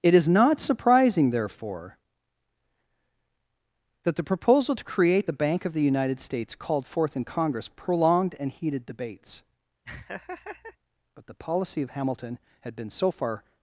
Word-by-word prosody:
It 175 0 +7
is 170 -3 +7
not 235 - +6
surprising, 245 - +4
therefore, 105 -6 -6 2.1
that 170 -3 0
the 170 - -3
proposal 245 - +3
to 240 - -9
create 185 +2 +2
the 165 - -3
Bank 150 +6 -1
of 180 - -4
the 155 - -2
United 135 -2 +1
States 115 -5 -6
called 145 -5 -4
forth 155 -4 -3
in 125 - -3
Congress 150 -8 -3
prolonged 175 +1 +1
and 140 -1 -5
heated 140 -4 -6
debates. 115 -6 -11 1.7
But - - -24
the - - -18
policy 170 -1 -4
of 130 -3 -6
Hamilton 130 -3 -6 0.3
had 120 -2 -11
been 115 -3 -11
so 185 0 0
far 115 -9 -6
155 Hz, 145 wpm, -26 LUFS, 125-180 Hz, 2.1 s, It